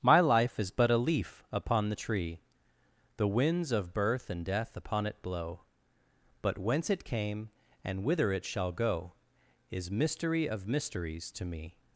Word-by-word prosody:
My - - +11
life 120 -9 +5
is 95 -3 -1
but 120 +2 +5
a 120 - +6
leaf 145 +6 0
upon 110 -3 +1
the 105 - -1
tree; 85 -7 -3 0.8
The 105 - +2
winds 150 - +2
of 95 -5 0
birth 110 +5 0
and 85 -1 -4
death 105 +5 -2
upon 105 -1 -2
it 105 - -6
blow; 85 -2 -5 0.8
But - - 0
whence 125 - 0
it 195 -3 +1
came 105 -1 -3 0.3
and 95 0 -4
whither 155 - +3
it 95 -1 -2
shall 90 -2 -1
go, 90 -3 -1 0.6
Is 90 -1 -5
mystery 160 - +1
of 105 -5 -5
mysteries 85 - -3
to - - -7
me. 85 +1 -8
105 Hz, 165 wpm, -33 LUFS, 90-120 Hz, 0.8 s, My